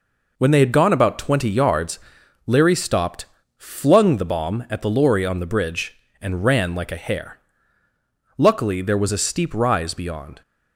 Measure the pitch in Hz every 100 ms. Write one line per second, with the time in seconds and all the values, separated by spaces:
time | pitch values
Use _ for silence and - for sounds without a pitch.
0 | _ _ _ _ 131 147 131 147 185 160
1 | 113 - - 143 123 101 139 78 85 -
2 | - _ _ _ - 123 165 180 - 104
3 | 87 - - _ _ _ - - 139 196
4 | 208 113 85 85 80 110 123 110 107 113
5 | 147 101 92 90 87 107 82 87 - _
6 | _ _ 101 90 107 135 90 87 85 85
7 | - 90 - - _ _ _ _ _ _
8 | _ _ _ - 175 214 107 92 95 101
9 | 101 101 - - 170 107 120 98 82 87
10 | 85 78 73 - _ _ _